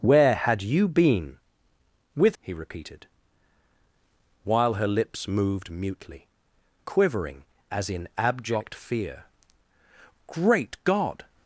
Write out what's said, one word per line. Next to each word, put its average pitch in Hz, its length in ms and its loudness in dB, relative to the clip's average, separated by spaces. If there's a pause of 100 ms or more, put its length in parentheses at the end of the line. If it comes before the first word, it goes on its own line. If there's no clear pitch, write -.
Where 135 320 6
had 107 300 0
you 156 240 2
been, 127 500 2 (760)
with?" 190 260 2
he - 120 -10
repeated, 80 560 -12 (1400)
while 117 300 2
her 104 120 0
lips 104 400 -2
moved 98 420 -2
mutely, 87 600 -10 (560)
quivering 90 580 -2 (260)
as 98 220 -4
in 87 160 -6 (100)
abject 113 560 -4
fear." 95 520 -6 (1040)
Great 175 560 0
God! 185 400 -2 (200)